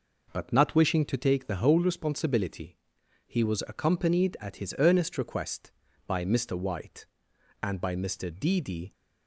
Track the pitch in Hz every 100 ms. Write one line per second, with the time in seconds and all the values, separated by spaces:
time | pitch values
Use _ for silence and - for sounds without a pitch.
0 | _ _ _ 90 - 120 147 160 160 160
1 | 147 127 135 135 - 95 123 165 180 -
2 | 156 147 151 123 92 - 85 _ _ _
3 | _ _ _ 120 107 107 - - 156 180
4 | 170 175 185 - 101 - - - 160 180
5 | 160 - - - 80 - - _ _ _
6 | - 92 90 117 - 92 95 85 - -
7 | - _ _ _ _ _ 101 95 92 90
8 | 95 - 90 85 160 190 135 85 90 _
9 | _ _